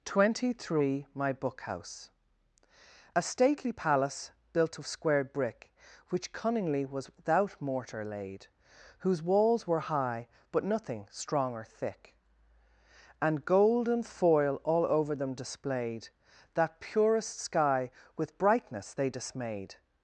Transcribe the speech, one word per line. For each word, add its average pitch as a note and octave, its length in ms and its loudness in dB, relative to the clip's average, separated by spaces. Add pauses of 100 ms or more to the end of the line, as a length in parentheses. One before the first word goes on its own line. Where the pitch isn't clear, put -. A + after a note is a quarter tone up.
Twenty A3+ 560 2
three C#3+ 540 0
MY C#3 180 -2
BOOK C3 300 -6
HOUSE - 480 -10 (1040)
A E3+ 80 2
stately C4 500 2
palace C#3 600 0 (220)
built D#3+ 260 0
of D3 80 -12
squared C#3+ 460 0
brick, B2 400 -4 (380)
Which F3+ 200 -4
cunningly F3+ 540 -2
was C3+ 320 -8
without F#3+ 440 2
mortar B2+ 440 -4
laid, G2+ 420 -8 (520)
Whose F3+ 240 -2
walls G#3+ 440 2
were D#3+ 220 -2
high B2 400 -2 (240)
but E3 100 2
nothing C#3+ 480 -4
strong C3 440 -4
or A2 100 -10
thick. - 500 -10 (1040)
And D#3 240 0
golden A#3 580 4
foil D3 600 2
all E3 220 2
over D3+ 280 2
them C3+ 220 -4
displayed, B2 760 -6 (460)
That D#3+ 240 0
purest A3 640 0
sky C3+ 500 0 (260)
with - 220 -6
brightness G3 560 0
they C#3 160 0
dismayed. A2+ 680 -8 (260)